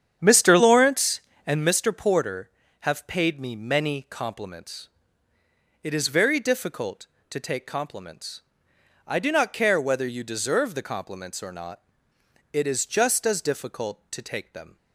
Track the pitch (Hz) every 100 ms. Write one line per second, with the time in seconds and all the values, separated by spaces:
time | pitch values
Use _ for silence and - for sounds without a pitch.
0 | _ _ 175 233 - 175 233 240 269 262
1 | - - _ _ - 151 156 180 226 190
2 | 214 180 110 95 98 _ _ _ 147 147
3 | - 180 165 143 127 110 113 143 151 139
4 | - - 117 107 98 85 - - - _
5 | _ _ _ _ _ _ _ _ 156 151
6 | 143 147 233 302 240 254 175 - 107 -
7 | - _ _ 139 - 131 - 143 147 104
8 | 90 80 - - _ _ _ _ _ _
9 | - 165 254 311 247 - 220 185 135 131
10 | 127 120 117 110 117 185 277 139 - 110
11 | 92 95 92 - 98 87 85 87 _ _
12 | _ _ _ _ _ 147 143 127 - -
13 | 247 - 226 202 147 139 127 - 110 104
14 | _ - - 110 - 87 80 _ _